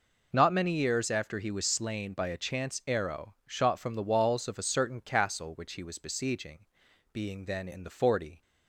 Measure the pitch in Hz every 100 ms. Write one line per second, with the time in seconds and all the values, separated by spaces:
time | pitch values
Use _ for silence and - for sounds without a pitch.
0 | _ _ _ - 156 180 180 160 135 117
1 | 113 110 107 107 107 98 - - 113 107
2 | 101 95 90 85 - 131 135 - - 120
3 | 95 76 104 _ _ - 127 - 123 113
4 | 101 110 113 120 - 101 - - 123 123
5 | - 120 98 - 80 80 85 - 85 82
6 | 80 - 131 120 78 76 _ _ _ _
7 | _ 113 104 95 95 95 92 90 87 -
8 | 127 101 80 87 _ _